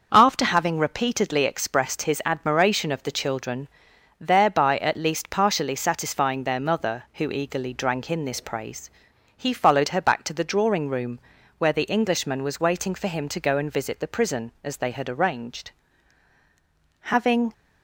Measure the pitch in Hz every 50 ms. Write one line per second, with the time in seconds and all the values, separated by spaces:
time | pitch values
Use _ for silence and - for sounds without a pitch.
0 | _ _ - 208 233 262 - - 254 - 170 175 165 175 165 160 156 147 _ -
1 | 240 240 233 - - - 151 147 135 - - - - - - 139 127 - - -
2 | - 160 151 - - 165 165 156 _ 156 151 160 180 214 202 - - 156 139 -
3 | _ 143 - - - 147 135 131 - 131 123 127 139 - _ _ _ _ _ _
4 | _ _ _ _ - 156 185 190 208 214 190 160 143 135 139 - - 151 - -
5 | 160 160 160 - - - - 196 196 208 - - 151 131 135 - - 170 165 -
6 | - - - - 139 135 131 135 127 135 127 127 135 156 170 160 - 113 113 123
7 | - _ _ - 156 143 - 139 143 139 - 139 127 127 123 - 135 127 127 127
8 | 123 - 170 165 147 131 120 - - - - 113 110 117 120 - - - _ _
9 | _ _ _ _ _ _ _ _ - 254 240 - - 170 143 143 147 - - 185
10 | - - - - - - 156 156 165 - - 202 214 226 208 170 147 139 135 127
11 | 123 120 120 120 _ _ _ _ _ _ _ _ 165 156 151 156 147 - - 214
12 | 220 202 170 - - 151 131 135 135 143 139 - 165 170 180 175 - 196 185 -
13 | - 196 165 160 143 147 - 175 - 143 139 143 147 151 - 143 135 - 113 _
14 | 147 - - - 233 - 147 117 113 117 _ _ - 147 139 - 127 123 120 139
15 | 131 131 123 135 180 190 143 120 117 120 - - - - _ _ _ _ _ _
16 | _ _ _ _ _ _ _ _ _ _ _ _ _ _ _ _ _ _ _ _
17 | _ - 247 247 - 247 240 233 240 226 - _ _ _ _ _